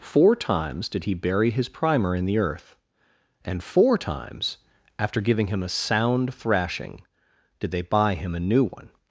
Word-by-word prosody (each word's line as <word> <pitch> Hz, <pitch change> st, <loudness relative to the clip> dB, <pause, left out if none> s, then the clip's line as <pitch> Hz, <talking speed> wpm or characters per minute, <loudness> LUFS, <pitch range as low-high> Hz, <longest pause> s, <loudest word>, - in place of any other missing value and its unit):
Four -, -, +6 dB
times 80 Hz, -4 st, -3 dB
did -, -, -5 dB
he 100 Hz, -, 0 dB
bury 95 Hz, +6 st, +1 dB
his 125 Hz, +1 st, -2 dB
primer 135 Hz, -, +1 dB
in 90 Hz, 0 st, -2 dB
the 100 Hz, +3 st, 0 dB
earth; 105 Hz, -4 st, -3 dB, 0.7 s
and 90 Hz, 0 st, -5 dB
four -, -, +5 dB
times, -, -, -5 dB, 0.4 s
after 105 Hz, +2 st, -1 dB
giving 110 Hz, 0 st, +2 dB
him 95 Hz, -1 st, -3 dB
a 90 Hz, -, -6 dB
sound 120 Hz, +7 st, +1 dB
thrashing, 95 Hz, -8 st, -2 dB, 0.6 s
did -, -, -5 dB
they 90 Hz, -1 st, -2 dB
buy 105 Hz, +3 st, +2 dB
him 90 Hz, -2 st, -6 dB
a -, -, -4 dB
new 110 Hz, +10 st, +3 dB
one. 105 Hz, -, -11 dB
105 Hz, 170 wpm, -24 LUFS, 90-115 Hz, 0.7 s, Four